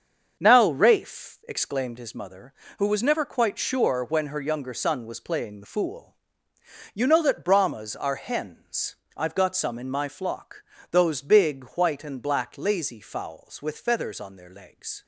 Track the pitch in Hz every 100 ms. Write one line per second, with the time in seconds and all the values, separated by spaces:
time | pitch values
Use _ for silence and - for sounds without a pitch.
0 | _ _ _ _ 190 247 202 135 214 185
1 | - - - - - - - 139 127 120
2 | 120 120 95 92 123 _ - - 202 208
3 | 247 311 294 - 226 - - 262 196 127
4 | 120 156 147 147 143 151 127 120 175 139
5 | 113 117 - 160 110 104 101 214 170 87
6 | - _ _ _ _ _ _ - - 196
7 | 254 320 302 214 165 196 185 120 107 -
8 | 139 135 - 240 104 85 _ - - _
9 | _ - 156 190 185 - 139 117 131 139
10 | 143 - 185 139 - - _ - - 175
11 | 175 143 143 208 170 135 127 - 175 143
12 | 151 135 139 139 123 - 175 196 147 113
13 | - 123 85 80 - - 151 147 - 226
14 | 120 101 98 95 90 95 92 _ - -